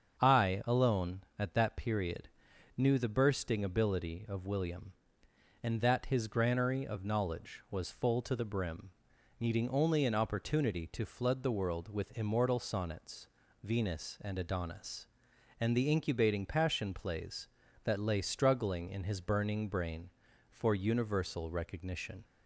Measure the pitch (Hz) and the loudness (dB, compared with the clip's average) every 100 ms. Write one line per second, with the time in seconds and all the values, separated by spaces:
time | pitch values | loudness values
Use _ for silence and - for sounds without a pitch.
0 | _ _ 131 131 98 95 - 123 127 101 | _ _ 6 6 4 0 0 4 4 4
1 | 87 95 - - 101 113 110 - 120 107 | 0 -4 -12 -6 -2 2 0 0 -2 0
2 | 87 87 - _ _ - - - 135 135 | 0 -4 -10 _ _ -20 -12 0 2 4
3 | 113 110 139 135 - 110 98 95 110 92 | 2 4 4 2 -2 0 0 2 2 2
4 | 85 85 107 98 92 101 90 87 95 - | -2 -8 -6 -6 -2 -2 -2 -4 -12 -18
5 | _ _ - _ _ _ 117 113 120 131 | _ _ -20 _ _ _ -4 2 2 2
6 | - 127 110 117 117 123 127 131 135 104 | 2 -2 0 2 2 2 0 -2 -4 -4
7 | 98 107 92 82 - - _ 98 87 - | 0 0 0 -4 -8 -18 _ -4 -4 -2
8 | 123 117 - 117 113 101 87 82 95 _ | 0 0 -2 -4 -2 -2 -2 -4 -12 _
9 | _ _ _ _ 117 113 120 139 160 156 | _ _ _ _ 0 2 2 2 2 4
10 | 131 110 113 101 - 156 135 87 82 - | 2 2 0 -2 0 0 2 0 -6 -6
11 | 110 - 123 131 127 107 92 85 101 104 | -6 -2 -2 0 0 0 0 -2 -4 -6
12 | 98 - 107 113 123 123 - 104 87 78 | -4 -4 0 2 2 0 -2 -4 -4 -6
13 | - - - _ _ _ 98 117 104 80 | -12 -18 -18 _ _ _ -2 0 0 -2
14 | - - 104 92 87 92 87 - - - | -8 -10 -6 -4 -2 -2 -2 -8 -12 -14
15 | - _ _ _ _ - 117 117 139 156 | -16 _ _ _ _ -2 2 2 4 2
16 | 151 120 110 104 98 156 160 - 104 92 | 2 4 4 2 0 0 2 0 -4 -4
17 | 95 82 85 - - _ _ - - 101 | -4 -4 -6 -12 -14 _ _ -8 -2 0
18 | 104 104 - - 135 127 107 87 87 98 | 0 0 -2 2 4 4 0 -2 -4 -6
19 | 95 98 90 104 104 107 107 95 85 80 | -4 -4 0 0 2 -2 -2 -2 -2 -4
20 | 90 _ _ _ _ - 113 104 101 120 | -10 _ _ _ _ 0 2 2 2 0
21 | 110 101 90 87 82 85 82 87 92 90 | 0 -2 -2 -4 -4 -4 -4 -8 -6 -6
22 | - 92 - _ | -8 -12 -16 _